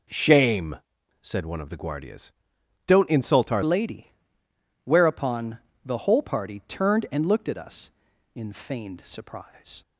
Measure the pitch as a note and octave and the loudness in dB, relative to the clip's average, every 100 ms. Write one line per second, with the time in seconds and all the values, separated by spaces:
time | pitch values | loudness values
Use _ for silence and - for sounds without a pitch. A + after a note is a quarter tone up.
0 | _ - - D3 B2+ G#2 E2 - _ _ | _ -2 6 8 6 2 -4 -8 _ _
1 | _ _ - G2 D#2+ D#2+ C#2+ D2 F2 D2 | _ _ -6 -6 -4 -8 -8 -8 -8 -8
2 | C2 G1+ - _ _ _ _ _ - F#3+ | -12 -14 -16 _ _ _ _ _ 4 4
3 | F#3 D3+ - C#3 A2+ A2 D#3 F3+ A3 G2+ | 6 2 4 4 4 0 0 0 -2 -10
4 | _ _ _ _ _ _ _ _ - E3 | _ _ _ _ _ _ _ _ 2 4
5 | E3+ D#3 C3 A#2+ A2+ A2+ _ _ B2+ A#2+ | 4 2 -4 -4 -6 -12 _ _ -8 -4
6 | - A#3+ - A#2 G2 G2+ _ - G3 G#3+ | 2 0 0 -6 -6 -12 _ -2 0 0
7 | - D3 D#3+ A3 - F#2 D#2+ - - _ | 0 -4 0 0 -2 -8 -10 -16 -18 _
8 | _ _ _ - A2 G2+ - B2+ G#2 F2+ | _ _ _ -10 -10 -10 -8 -8 -8 -12
9 | - - - G#2 - - - - _ | -14 -16 -14 -14 -14 -20 -20 -20 _